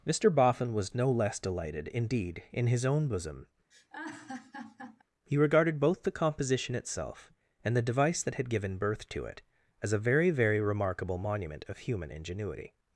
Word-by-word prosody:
Mister 160 +8 +4
Boffin 125 -4 +4
was 105 0 -3
no 125 +2 +3
less 110 -5 0
delighted; 80 -5 -5
indeed, 115 -7 -3
in 120 - -1
his 125 +1 +2
own 145 +3 +2
bosom, 80 - -6 1.8
he 145 - -2
regarded 155 +1 +5
both 155 +6 +2
the 195 - 0
composition 135 -7 0
itself - - -7 0.3
and 110 +4 +1
the 125 - +4
device 140 +8 +2
that - - -4
had 135 -3 -4
given 100 -4 -2
birth 105 +2 -3
to - - -7
it, - - -12 0.4
as 110 -2 -2
a 110 - +3
very 135 - +4
very 110 -9 +3
remarkable 100 -3 -1
monument 90 -7 -5
of - - -11
human - - -5
ingenuity. 90 +7 -9
115 Hz, 160 wpm, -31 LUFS, 100-140 Hz, 1.8 s, regarded